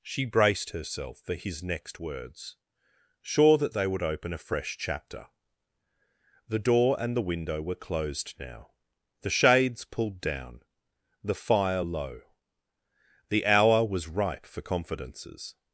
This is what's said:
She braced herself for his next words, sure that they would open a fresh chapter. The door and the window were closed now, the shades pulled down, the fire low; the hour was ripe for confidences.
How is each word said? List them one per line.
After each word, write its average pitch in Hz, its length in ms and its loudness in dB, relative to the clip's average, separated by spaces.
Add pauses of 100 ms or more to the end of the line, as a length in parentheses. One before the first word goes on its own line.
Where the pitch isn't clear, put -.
She - 240 -4
braced 107 460 2
herself 73 480 -8
for - 160 -6
his 82 280 -8
next 87 380 -8
words, 67 560 -10 (640)
sure 151 360 6
that 143 160 -4
they 98 140 0
would 95 160 -2
open 80 300 -4
a 80 40 -6
fresh - 400 -6
chapter. - 500 -8 (1200)
The 110 120 -2
door 120 400 4
and 120 160 -4
the 120 60 2
window 82 400 -2
were 87 140 -4
closed 78 640 -4
now, 62 320 -14 (500)
the 98 100 -4
shades 127 540 4
pulled 107 360 -6
down, 64 420 -6 (600)
the 101 120 -2
fire 95 460 2
low; 78 420 -4 (1080)
the 104 160 2
hour 110 400 6
was 92 220 -4
ripe 85 380 -2
for - 160 -10
confidences. - 920 -6 (180)